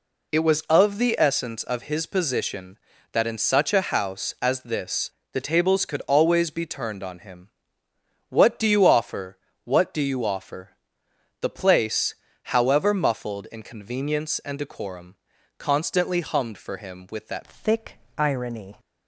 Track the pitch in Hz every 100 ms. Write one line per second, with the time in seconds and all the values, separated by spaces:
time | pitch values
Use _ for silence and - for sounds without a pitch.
0 | _ _ _ 156 160 151 - 165 208 202
1 | 247 - 151 - 120 113 - 120 - 151
2 | - 196 151 123 - 98 92 98 _ _
3 | _ 117 113 113 - 135 147 196 180 127
4 | 98 98 - - 127 131 120 110 92 -
5 | - _ _ 135 - 165 175 190 - 139
6 | - 143 165 170 165 165 165 - 117 101
7 | 95 90 98 90 90 _ _ _ _ _
8 | _ _ _ 131 220 - 220 208 180 123
9 | - 104 92 - _ _ - 139 185 156
10 | 139 131 110 95 - 95 95 _ _ _
11 | _ _ _ _ 127 - 190 156 107 -
12 | - - _ _ - 123 123 143 190 202
13 | 139 113 107 101 98 113 - 110 101 123
14 | 143 151 156 - 147 143 147 - 101 90
15 | 90 - _ _ _ _ - 143 160 180
16 | 175 180 160 147 117 104 - 95 101 92
17 | 95 110 - 92 - - - 220 - -
18 | _ - 147 131 123 117 95 - _ _